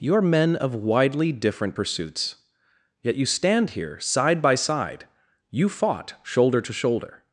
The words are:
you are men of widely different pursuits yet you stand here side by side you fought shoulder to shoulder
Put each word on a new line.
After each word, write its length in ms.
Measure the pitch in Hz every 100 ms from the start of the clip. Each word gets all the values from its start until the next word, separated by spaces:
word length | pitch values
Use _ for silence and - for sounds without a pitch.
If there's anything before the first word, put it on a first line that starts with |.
you 120 | 120
are 60 | 208
men 340 | 185 160 165
of 180 | 165 135
widely 580 | 117 104 117 135 143 165
different 460 | 127 107 - 101
pursuits 640 | - 101 - 80 - - - _ _ _ _ _ _
yet 140 | 120 123
you 100 | 131
stand 440 | - 180 226 214
here 280 | - 80 76
side 420 | - 131 143 170
by 140 | 147
side 540 | 127 - 151 87 62 - _ _ _ _
you 180 | 110 104
fought 460 | - 110 98 - -
shoulder 380 | - - 127 123
to 120 | 110
shoulder 520 | 113 127 113 - - _